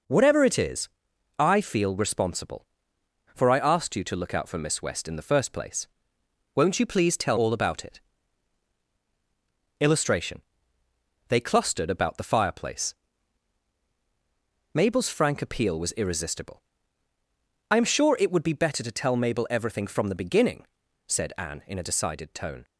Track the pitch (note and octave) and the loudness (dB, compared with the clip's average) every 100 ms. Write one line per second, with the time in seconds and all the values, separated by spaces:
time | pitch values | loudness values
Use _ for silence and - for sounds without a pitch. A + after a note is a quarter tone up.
0 | _ C#3 C4+ D4+ C4 - D#2 B1+ - _ | _ 4 6 6 4 2 -2 -4 -10 _
1 | _ _ _ - D3+ G3+ - A#2 G2 F#2+ | _ _ _ 0 2 2 0 -2 0 0
2 | G#2 - F2+ - - - _ _ _ _ | -2 0 -2 -4 -10 -14 _ _ _ _
3 | _ _ _ - B2+ C3 C#3 E3+ - - | _ _ _ 0 4 4 2 0 -2 -6
4 | F2+ F#2 F2+ F2 D2 F2 D2+ - C#2+ B1+ | -6 -6 -4 -4 -4 -6 -6 -6 -6 -8
5 | - D#2+ - C#3+ - - - - - _ | -8 -10 0 0 0 -8 -8 -10 -10 _
6 | _ _ _ _ _ - E3+ F#3 A#3 G3 | _ _ _ _ _ 2 2 2 0 2
7 | E3+ - - A#2 A2+ A2+ G2 D#2+ - - | 0 0 0 2 2 2 -2 -2 -12 -20
8 | _ _ _ _ _ _ _ _ _ _ | _ _ _ _ _ _ _ _ _ _
9 | _ _ _ _ _ _ _ _ D3 D#3 | _ _ _ _ _ _ _ _ 2 2
10 | - F#2+ - - _ _ _ _ _ _ | 2 -2 -2 -12 _ _ _ _ _ _
11 | _ _ _ B2 - A#3 - - E2 F#2 | _ _ _ 0 4 2 2 -4 -2 0
12 | E2 - - A#2 F#2+ - C#2 - - - | -2 -2 0 2 2 -2 -10 -6 -8 -8
13 | _ _ _ _ _ _ _ _ _ _ | _ _ _ _ _ _ _ _ _ _
14 | _ _ _ _ _ _ _ D3 G#3+ B3+ | _ _ _ _ _ _ _ 0 2 2
15 | - - D3 C#3+ B2+ - G#2 D#2+ E2+ - | -2 0 0 0 -6 0 0 0 -4 -2
16 | G2 D#2+ D#2+ - - - _ _ _ _ | -2 -2 -4 -8 -10 -18 _ _ _ _
17 | _ _ _ _ _ _ _ A3 A#3 - | _ _ _ _ _ _ _ 2 4 4
18 | D4+ C4+ F#3+ F3 E3 D3+ E3 - A#2 - | 4 4 2 2 0 0 -2 -2 -8 -4
19 | C3+ B2 A#2+ A#2 A2+ A#2 A2+ G#2+ G2+ - | 0 2 0 0 -2 -2 -2 -4 -4 -2
20 | G#2 F2+ F2+ G3 A#3+ - _ _ _ _ | -2 -2 0 2 2 0 _ _ _ _
21 | - - E2 - E2+ D2 - F#2+ E2+ - | -6 -4 -4 -6 -8 -10 -8 -8 -4 -2
22 | F#2 D2+ D2+ - E2+ B1+ - | -2 -6 -12 -10 -8 -10 -16